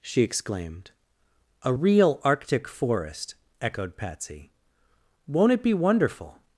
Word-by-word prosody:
she - - 0
exclaimed. 90 -3 -4 0.7
"A 130 - +1
real 185 +2 +4
Arctic 140 -1 0
forest," 100 - -4 0.3
echoed 95 -4 -6
Patsy. 75 0 -11 0.8
"Won't 190 - +4
it 245 -1 0
be 235 -3 +3
wonderful!" 200 +5 0
140 Hz, 110 wpm, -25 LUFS, -, 0.8 s, real